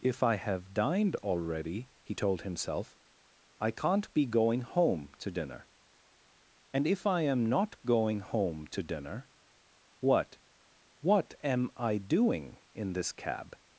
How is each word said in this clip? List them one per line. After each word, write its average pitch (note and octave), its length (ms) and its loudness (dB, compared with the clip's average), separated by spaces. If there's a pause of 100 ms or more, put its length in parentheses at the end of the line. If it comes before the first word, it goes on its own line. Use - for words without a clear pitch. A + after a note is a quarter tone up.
"If B2+ 220 0
I A#2 120 4
have F#2+ 380 -4
dined E3+ 440 0
already," E2+ 720 -2 (120)
he - 140 -6
told F#2+ 300 0
himself, F2 540 -6 (640)
"I A2 100 0
can't F#3+ 440 -2
be D3 120 2
going A2+ 360 4
home A2+ 560 0
to - 120 -8
dinner; D2 380 -8 (1040)
and C#3+ 140 2
if F#3+ 180 0
I F3+ 180 2
am B2+ 220 2
not D3+ 300 0 (100)
going A2 360 4
home E2+ 460 -2
to - 140 -4
dinner, D#2 460 -6 (720)
what B2 380 2 (640)
what F#3 320 2 (100)
am B2+ 320 0
I A2 220 0
doing G2+ 600 0 (140)
in G2 200 -4
this F2+ 180 -2
cab?" - 460 -8 (220)